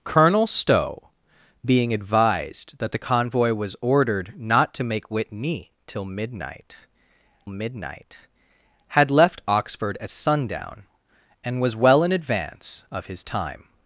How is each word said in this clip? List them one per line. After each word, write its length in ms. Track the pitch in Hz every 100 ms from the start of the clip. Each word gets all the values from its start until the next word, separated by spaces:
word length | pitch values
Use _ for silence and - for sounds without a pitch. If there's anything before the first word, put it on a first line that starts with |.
Colonel 440 | - 156 160 208 220
Stow, 640 | - - 107 69 - _ _ _ _ _ _
being 300 | 120 127 120
advised 840 | 107 98 110 113 90 73 - - -
that 120 | 110
the 80 | -
convoy 540 | - 123 120 123 117
was 220 | 110 104 -
ordered 520 | 120 139 120 98 92
not 380 | 175 110 117 156
to 100 | -
make 280 | 120 107 -
Witney 600 | 107 - 104 143 135 - _ -
till 180 | 107
midnight 720 | 98 95 113 113 69 - _ - _ _ _ _ _ _ -
midnight, 680 | 98 107 120 71 76 - - _ _ _ _ _ _ _
had 200 | 147 143
left 320 | 143 175 - -
Oxford 500 | 104 - - 104 98
at 100 | 107
sundown 760 | - - 151 117 87 50 - 101 _ _ _ _ _
and 160 | 123 123
was 160 | 127 110
well 260 | 127 143
in 80 | 175
advance 760 | 185 139 107 76 - - - _
of 160 | 95 -
his 160 | 90
time. 420 | - 107 78 - - _